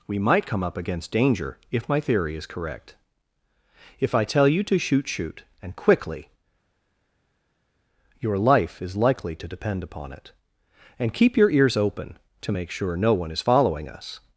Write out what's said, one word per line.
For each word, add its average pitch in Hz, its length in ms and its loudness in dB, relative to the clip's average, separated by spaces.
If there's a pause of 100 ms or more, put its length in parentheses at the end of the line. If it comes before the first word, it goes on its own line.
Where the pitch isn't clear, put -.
"We 101 120 -2
might 127 280 2
come 98 180 -2
up 87 140 -4
against 87 340 -6
danger 110 460 0 (140)
if 120 180 -4
my 147 100 0
theory 90 360 -2
is 78 100 -10
correct. 80 500 -10 (1040)
If - 140 -2
I 110 100 2
tell 139 240 2
you 175 160 2
to 196 140 0
shoot 139 300 0
shoot, - 360 -8 (180)
and 90 140 -12
quickly. 82 540 0 (1900)
Your 107 180 -2
life 110 460 2
is 92 140 -8
likely 107 400 0
to 87 120 -12
depend 95 360 -6
upon 71 280 -12
it. - 200 -18 (640)
And 117 160 -2
keep 240 220 4
your 208 140 6
ears 139 260 4
open 104 420 -2 (220)
to - 120 -4
make 90 200 -4
sure 90 260 -4
no 110 160 4
one 85 200 0
is 80 100 -6
following 92 480 2
us." - 300 -16 (160)